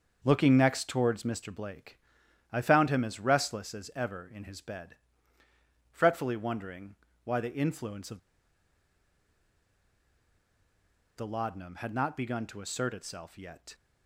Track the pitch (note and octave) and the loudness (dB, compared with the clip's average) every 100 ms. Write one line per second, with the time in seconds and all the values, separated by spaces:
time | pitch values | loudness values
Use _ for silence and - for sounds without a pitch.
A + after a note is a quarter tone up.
0 | _ _ B2+ D3 D3+ C3 C3 - - C3 | _ _ 4 6 8 8 8 4 -4 2
1 | A#2+ G#2+ A#2 A2 - G2 G#2 F#2 - - | 2 0 -4 -6 -8 -10 -10 -12 -20 -20
2 | _ _ _ _ _ A#2+ A#2+ D3+ D3+ C#3 | _ _ _ _ _ -4 6 6 8 2
3 | A2+ G#2+ A2+ C#3 - G#2+ - G#2 F#2+ B2+ | 0 -2 4 4 2 -6 -8 -12 -10 -6
4 | A#2+ F#2+ F2 G#2 G2 G2 - G2 E2+ - | -6 -6 -12 -14 -14 -12 -10 -10 -12 -20
5 | _ _ _ _ _ _ _ _ _ - | _ _ _ _ _ _ _ _ _ 4
6 | E3+ E3+ C3 A#2 A2+ A2+ G2 F2+ G2 G2+ | 4 4 -4 -2 -4 -4 -6 -12 -16 -20
7 | _ _ - A#2+ A#2 C3+ D3+ D#3 A2+ G2+ | _ _ -4 -2 -2 -2 -2 -2 -10 -10
8 | - G#2 _ _ _ _ _ _ _ _ | -12 -14 _ _ _ _ _ _ _ _
9 | _ _ _ _ _ _ _ _ _ _ | _ _ _ _ _ _ _ _ _ _
10 | _ _ _ _ _ _ _ _ _ _ | _ _ _ _ _ _ _ _ _ _
11 | _ - A2 A2+ A2+ F#2+ F2+ F2+ A2+ A2+ | _ -12 -6 -4 -4 -6 -12 -10 -6 -2
12 | D3 D3+ A#2+ A#2+ A2 G2+ F#2+ - B2+ G#2 | -2 -2 -4 -4 -6 -10 -10 -4 -4 -4
13 | - F#2 E2 - F2+ - - - _ _ | -12 -12 -14 -14 -16 -16 -18 -20 _ _